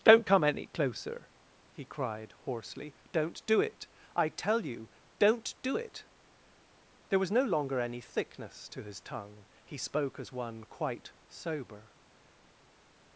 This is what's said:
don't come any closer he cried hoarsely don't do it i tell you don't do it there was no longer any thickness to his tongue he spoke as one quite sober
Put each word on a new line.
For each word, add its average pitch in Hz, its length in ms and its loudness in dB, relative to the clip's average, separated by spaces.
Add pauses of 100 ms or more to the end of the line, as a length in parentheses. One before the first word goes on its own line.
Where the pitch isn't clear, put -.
don't 226 220 10
come 185 220 6
any 147 220 0
closer - 600 -4 (440)
he 139 120 -12
cried 110 460 -6 (140)
hoarsely 139 500 -8 (160)
don't 160 360 -4
do 220 140 4
it - 280 -4 (260)
i 160 140 2
tell 208 360 -2
you 117 240 -8 (300)
don't 226 420 2
do 277 160 -4
it - 300 -8 (1040)
there 196 100 2
was 190 120 0
no 254 140 4
longer 147 340 0
any 120 220 -2
thickness - 720 -8
to 123 120 -10
his 101 160 -12
tongue 104 460 -12 (180)
he 143 140 -12
spoke 143 420 -2
as 127 140 -10
one 117 320 -6
quite - 480 -6 (160)
sober 120 640 -10 (1200)